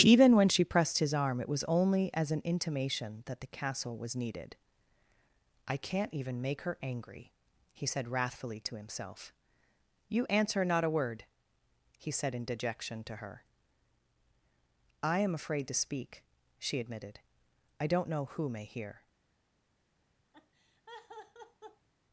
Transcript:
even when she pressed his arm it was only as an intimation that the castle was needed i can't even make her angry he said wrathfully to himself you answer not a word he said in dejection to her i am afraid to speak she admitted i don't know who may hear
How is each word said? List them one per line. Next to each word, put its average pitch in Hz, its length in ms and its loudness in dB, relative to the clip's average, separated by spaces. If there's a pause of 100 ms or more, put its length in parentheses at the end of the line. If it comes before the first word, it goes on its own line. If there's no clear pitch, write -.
even 240 320 12
when 196 140 8
she - 140 4
pressed 170 360 4
his 147 140 2
arm 139 260 0
it 120 100 -4
was 143 160 -2
only 190 480 2
as 156 180 -2
an 156 120 0
intimation 135 800 -4
that 127 160 -8
the - 60 -12
castle 127 500 -6
was 117 180 -8
needed 113 400 -6 (1120)
i 139 100 -2
can't 190 340 -4
even 127 300 -6
make 139 200 -4
her - 200 -6
angry 120 520 -10 (380)
he - 140 -8
said 131 220 -4
wrathfully 120 540 -4
to - 160 -8
himself 104 540 -12 (760)
you 233 160 0
answer 208 400 2
not 170 180 2
a 160 60 2
word 127 360 -2 (760)
he - 100 -6
said 139 240 -2
in 120 120 -6
dejection 113 580 -6
to 110 140 -10
her 101 280 -14 (1600)
i 165 160 2
am 196 160 2
afraid 147 320 -4
to 131 80 -6
speak - 480 -6 (340)
she - 220 -4
admitted 110 420 -8 (580)
i 151 80 -4
don't 175 220 0
know 151 180 -2
who 151 220 -6
may 110 160 -6
hear 104 380 -12 (3000)